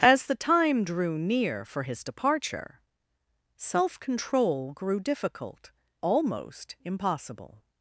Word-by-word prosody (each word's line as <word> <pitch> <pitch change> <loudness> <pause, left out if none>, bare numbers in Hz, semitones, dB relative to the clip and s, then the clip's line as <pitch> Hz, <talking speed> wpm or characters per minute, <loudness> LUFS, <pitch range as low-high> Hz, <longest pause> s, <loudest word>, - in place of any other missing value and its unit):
As 260 +1 +10
the 275 - +1
time 310 -5 +4
drew 170 -3 -1
near 225 +5 0
for 140 - -6
his 125 -4 -7
departure 285 +2 -2 0.8
self 360 -1 0
control 235 - 0
grew 195 +6 -2
difficult 290 +8 -5 0.3
almost - - -1
impossible. 155 - -5
200 Hz, 110 wpm, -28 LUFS, -, 0.8 s, As